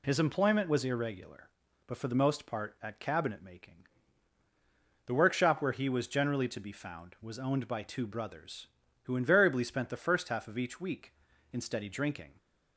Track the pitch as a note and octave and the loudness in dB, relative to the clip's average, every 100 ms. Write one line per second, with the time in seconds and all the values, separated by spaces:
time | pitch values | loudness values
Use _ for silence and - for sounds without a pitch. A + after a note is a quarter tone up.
0 | - C3 D#3 D#3 G3+ G#3+ F3+ D3 C3 A#2+ | 2 2 2 4 4 4 2 0 0 -2
1 | A2+ F#2+ D#2+ - - _ _ _ - B2 | -2 -6 -14 -20 -20 _ _ _ -12 -6
2 | B2+ B2 C#3 C#3 - A2 G#2 _ G#2+ G#2 | 0 4 4 2 -6 -6 -6 _ -12 -8
3 | - D#3 D3 G2 F#2 F2+ - E2+ - _ | -2 0 0 -6 -14 -20 -20 -20 -20 _
4 | _ _ _ _ _ _ _ _ _ _ | _ _ _ _ _ _ _ _ _ _
5 | - B2 F3+ - F3 - C#3 B2+ C3+ B2 | -4 4 4 6 4 4 0 0 0 0
6 | A#2+ C#3+ C#3+ C#3 B2 - G#2 G2 F#2+ E2+ | 0 0 2 2 -2 -4 -10 -12 -12 -12
7 | F2 - A2 A2+ C3 C3+ A#2+ A2+ G2+ - | -16 -14 -12 -6 0 0 0 -6 -6 -6
8 | A2+ A2 G#2+ D#2+ D#2+ - - _ _ _ | -4 -4 -6 -8 -14 -16 -16 _ _ _
9 | - B2+ B2 F#3+ F#3+ B2+ A#2+ C3 A#2+ - | -4 -2 6 8 8 4 -2 -2 -4 -4
10 | - F3 - A2+ - A2 B2 - F#3 A#2+ | 0 0 0 -6 -4 -4 -4 -4 -6 -6
11 | - _ _ _ _ B2 - A2+ G2+ F#2+ | -10 _ _ _ _ -8 -4 -4 -4 -2
12 | D3 C#3+ D2 _ _ _ _ | -2 -2 -12 _ _ _ _